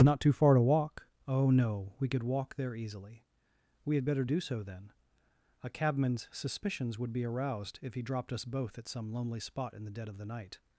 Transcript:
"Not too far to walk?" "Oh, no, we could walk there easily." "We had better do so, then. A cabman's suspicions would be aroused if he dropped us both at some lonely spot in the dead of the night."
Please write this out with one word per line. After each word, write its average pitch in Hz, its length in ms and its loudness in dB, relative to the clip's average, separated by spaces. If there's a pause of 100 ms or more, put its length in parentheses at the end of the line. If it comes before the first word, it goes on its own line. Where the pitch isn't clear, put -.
"Not 143 160 8
too 147 140 4
far 139 220 6
to 127 60 8
walk?" 151 440 2 (220)
"Oh, 135 240 4
no, 107 480 2
we 131 100 -2
could 123 140 0
walk 131 320 -2
there 127 200 -4
easily." 107 480 -10 (640)
"We 147 80 2
had 139 120 2
better 139 200 2
do 139 160 2
so, 113 240 -4
then. 95 300 -12 (680)
A 127 60 -8
cabman's 135 640 0
suspicions 123 680 -4
would 120 140 -4
be 120 140 -2
aroused 117 560 -4
if 123 140 -10
he 127 60 -4
dropped 127 300 -4
us 117 140 -6
both 120 320 -4
at 113 100 -12
some 110 240 -6
lonely 117 300 -2
spot - 320 -6
in 107 100 -10
the 107 80 -8
dead 110 160 -8
of 104 80 -10
the 104 80 -10
night." 107 360 -10 (180)